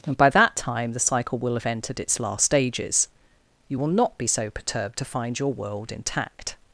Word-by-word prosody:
and 140 -4 -4
By 140 -1 +8
that - - +6
time 120 -1 -3
the 125 - -7
cycle 125 0 +2
will 125 0 -2
have 120 -2 -4
entered 115 -2 -4
its - - +1
last - - +2
stages. 130 -5 +3 0.6
You 135 -2 -4
will 145 +3 -2
not 225 +9 +2
be 120 - -5
so 110 -1 +1
perturbed 100 +1 -5
to 135 - -4
find 120 -2 -5
your 140 0 -1
world 105 +1 -8
intact. 115 - -6
120 Hz, 205 wpm, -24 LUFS, 115-135 Hz, 0.6 s, By